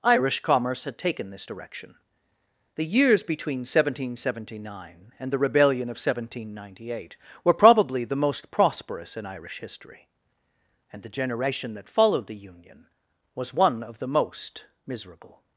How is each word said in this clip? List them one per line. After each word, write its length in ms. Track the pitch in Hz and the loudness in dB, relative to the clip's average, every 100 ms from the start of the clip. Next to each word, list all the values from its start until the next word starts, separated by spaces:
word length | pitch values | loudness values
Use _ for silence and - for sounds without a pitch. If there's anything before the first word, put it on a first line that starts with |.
Irish 360 | 233 240 131 - | 4 4 4 -2
commerce 460 | - 135 123 127 | 2 2 2 -4
had 120 | 147 - | -6 -4
taken 320 | 180 - 98 | -4 -4 -8
this 160 | 98 | -10
direction; 540 | - 95 - - - _ _ _ _ _ _ _ _ - | -10 -12 -12 -14 -14 _ _ _ _ _ _ _ _ -8
the 100 | 160 | 0
years 380 | 214 277 208 | 4 6 4
between 400 | - 156 156 131 | 2 -4 -2 -4
seventeen 520 | 123 160 143 127 127 120 | 2 2 2 -2 -6 -2
seventy 600 | 135 117 107 110 107 101 | -4 -4 -10 -12 -12 -12
nine 340 | 85 85 104 _ | -14 -18 -20 _
and 140 | 131 | -4
the 80 | 131 | 0
rebellion 500 | 135 139 143 127 120 | 2 6 4 4 -4
of 80 | 117 | -2
seventeen 560 | - 120 113 123 110 | -2 -2 -6 -10 -10
ninety 340 | 104 101 95 117 | -12 -14 -14 -10
eight 280 | 117 85 - - - | -8 -10 -20 -20 0
were 120 | 170 | 0
probably 500 | 170 214 220 143 127 | 8 8 8 2 -2
the 100 | 117 | -2
most 380 | 139 147 135 - | 0 0 -2 -6
prosperous 640 | - 175 - - 92 90 113 | 2 2 2 -8 -10 -8 -8
in 100 | 101 | -8
Irish 320 | 92 85 - | -10 -12 -12
history, 480 | 104 - - - _ _ _ _ _ _ _ _ _ | -10 -12 -14 -20 _ _ _ _ _ _ _ _ _
and 100 | 104 | -16
the 140 | 110 127 | -8 -4
generation 580 | 131 117 135 131 123 | -2 -2 -2 -2 -6
that 140 | 104 - | -10 -4
followed 400 | - 220 165 107 | 4 4 4 -4
the 80 | 107 | -12
Union 500 | 98 87 - - _ _ _ _ _ | -14 -20 -20 -20 _ _ _ _ _
was 180 | - 123 | -8 -4
one 300 | 143 185 113 | 4 4 2
of 160 | 113 113 | -8 -8
the 100 | 131 | -2
most 580 | 147 98 - - - - _ - | 0 0 -6 -10 -12 -18 _ -10
miserable. 560 | 120 92 85 - - _ | -8 -10 -16 -20 -20 _